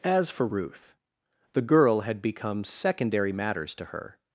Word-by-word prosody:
As 185 -2 +2
for 125 - -1
Ruth, 100 -5 -7 0.6
the 130 - +2
girl 120 -4 +6
had 110 -1 -5
become 105 -1 -4
secondary 110 - 0
matters 100 -5 -4
to - - -11
her. - - -12
110 Hz, 150 wpm, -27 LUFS, 100-130 Hz, 0.6 s, girl